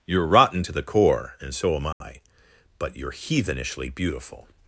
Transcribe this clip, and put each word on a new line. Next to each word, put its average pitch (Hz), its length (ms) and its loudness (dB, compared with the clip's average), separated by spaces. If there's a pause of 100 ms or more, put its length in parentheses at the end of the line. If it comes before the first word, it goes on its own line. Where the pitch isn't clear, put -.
"You're 87 180 2
rotten 92 380 6
to 82 120 -6
the 71 100 -4
core 76 580 4
and 67 120 -10
so 85 220 -2
am 71 120 -4
I. - 340 -10 (580)
But - 180 -8
you're 65 140 -8
heathenishly 67 800 -4
beautiful." 82 560 -8 (180)